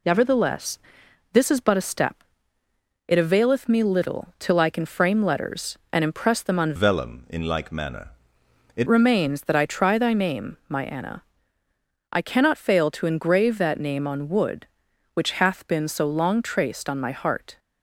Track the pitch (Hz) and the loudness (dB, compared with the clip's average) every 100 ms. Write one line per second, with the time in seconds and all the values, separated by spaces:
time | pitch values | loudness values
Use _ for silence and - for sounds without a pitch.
0 | 175 180 247 254 160 131 - - - - | 2 2 4 2 2 -2 -10 -12 -18 -20
1 | - _ _ 233 269 269 - 190 - - | -20 _ _ 2 4 2 2 0 -2 -4
2 | 135 - _ _ _ _ _ _ _ _ | -4 -4 _ _ _ _ _ _ _ _
3 | - 175 165 196 240 269 - 226 214 185 | 0 0 4 2 4 2 2 2 2 0
4 | 170 - - _ - 175 160 - 160 - | -2 -6 -12 _ 0 2 2 0 -6 0
5 | 180 214 196 143 - - - - _ 165 | 2 2 0 -2 -4 -8 -10 -12 _ -2
6 | 156 - 226 233 - 185 160 113 104 90 | -2 0 0 0 -2 0 0 2 2 2
7 | 60 60 - 82 82 80 - 78 73 57 | -4 -12 -10 -6 -2 -4 -4 -8 -8 -10
8 | - - _ _ _ _ _ - - 233 | -16 -20 _ _ _ _ _ -4 2 4
9 | 240 226 147 143 - 151 151 - 190 220 | 4 2 0 -2 0 0 0 2 2 2
10 | 240 220 185 127 - - _ 139 131 139 | 0 0 -2 -4 -8 -14 _ -6 -6 -10
11 | - - _ _ _ _ _ _ _ _ | -10 -12 _ _ _ _ _ _ _ _
12 | _ 175 - 247 302 302 - 185 151 - | _ -6 -2 2 2 2 2 2 2 0
13 | 165 160 165 185 226 214 165 - 147 139 | -2 -2 2 2 2 0 -2 -2 -4 -4
14 | 143 143 143 202 156 - - _ _ _ | -4 -4 -4 -2 -2 -4 -14 _ _ _
15 | _ - 165 - 185 - - 160 151 - | _ -4 -4 2 0 0 -4 -2 -2 -2
16 | 151 151 170 220 - - 135 - - 139 | -2 0 0 0 -2 -2 -2 -4 -6 -4
17 | 127 135 165 123 - - _ _ | -6 -4 -4 -4 -8 -20 _ _